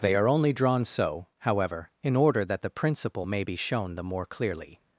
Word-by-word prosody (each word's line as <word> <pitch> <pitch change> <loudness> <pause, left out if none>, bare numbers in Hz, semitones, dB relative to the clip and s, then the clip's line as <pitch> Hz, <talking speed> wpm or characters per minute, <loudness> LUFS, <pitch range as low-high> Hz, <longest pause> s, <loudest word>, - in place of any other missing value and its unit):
They 100 -2 +4
are 100 +2 +4
only 150 +2 +5
drawn 130 -1 +3
so, 90 -5 -1
however, 95 -8 -1
in 135 -3 +1
order 135 -6 +5
that 95 0 -4
the - - -4
principle 150 - -2
may 100 +1 -2
be 95 -1 -4
shown 95 -1 -2
the 90 - -8
more 90 0 -5
clearly. - - -6
100 Hz, 205 wpm, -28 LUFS, 95-130 Hz, -, only